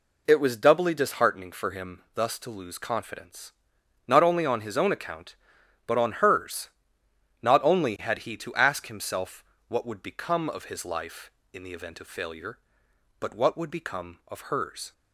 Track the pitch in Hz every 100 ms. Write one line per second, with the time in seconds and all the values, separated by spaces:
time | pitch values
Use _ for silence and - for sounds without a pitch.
0 | _ _ - 151 139 113 143 160 175 156
1 | 131 - 113 98 90 - 101 95 92 87
2 | _ - 117 - 127 104 90 - - 113
3 | - - 85 - - _ _ _ _ _
4 | - 135 170 175 156 117 107 107 196 180
5 | - 80 85 - _ _ _ _ - 117
6 | 117 107 208 165 - - - _ _ _
7 | _ _ _ _ 117 143 139 185 139 98
8 | 113 107 - 107 - - 131 143 - 104
9 | - 95 92 - _ _ _ 110 120 101
10 | 98 - - 170 156 95 - 85 87 82
11 | 82 - - _ _ 95 92 87 85 85
12 | - - 82 80 90 - _ _ _ _
13 | _ _ - 101 139 - 165 165 - 92
14 | 87 85 _ 101 - 143 101 - - _
15 | _